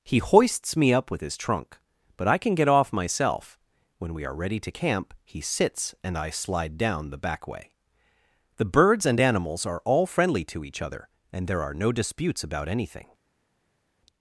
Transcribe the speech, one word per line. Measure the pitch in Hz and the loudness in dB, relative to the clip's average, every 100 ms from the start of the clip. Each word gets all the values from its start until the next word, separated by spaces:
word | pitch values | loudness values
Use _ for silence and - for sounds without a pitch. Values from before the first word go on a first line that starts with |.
He | - 127 | 2 0
hoists | - 202 247 - - | 6 6 6 -2 -4
me | 160 135 | 2 4
up | 123 - | 4 2
with | 90 | -6
his | 76 - | -6 -6
trunk, | - 101 - - _ _ _ - | -2 -2 -4 -20 _ _ _ -2
but | 92 | 0
I | 165 | 2
can | 240 | 2
get | 175 147 | 2 6
off | 139 135 | 6 4
myself; | 104 90 - 131 64 - _ _ _ _ _ | -2 -2 0 0 -2 -8 _ _ _ _ _
when | 85 | -8
we | 80 | -6
are | 67 | -6
ready | 71 92 107 | -4 -4 -4
to | - | -6
camp, | - 170 101 - - _ | -4 -2 -2 -4 -18 _
he | 78 | -12
sits | - - 180 - - - | -8 -2 -2 -2 -10 -8
and | 92 82 | -6 -4
I | 78 | -6
slide | - - 87 80 78 | -8 -4 -4 -4 -2
down | 113 82 76 | -2 -2 -8
the | 71 | -8
back | 85 76 - | -6 -6 -10
way. | 50 - _ _ _ _ _ _ _ _ - | -14 -16 _ _ _ _ _ _ _ _ -6
The | |
birds | 104 131 190 226 | 2 4 6 4
and | 156 120 | 2 4
animals | 131 104 85 80 - | 4 2 -2 -6 -6
are | 87 | -6
all | 110 139 185 | 0 2 2
friendly | - 180 117 78 | 0 2 0 -2
to | 85 | -8
each | 71 - | -10 -8
other, | 78 67 - _ _ | -8 -8 -16 _ _
and | 92 90 | -8 -2
there | 90 | -2
are | 71 | -2
no | 73 107 | 0 0
disputes | 117 107 - 170 - | 0 -4 -2 -4 -4
about | 78 73 76 | -6 -6 -4
anything. | 113 104 - - _ _ _ _ _ _ _ _ _ _ _ | -4 -6 -10 -20 _ _ _ _ _ _ _ _ _ _ _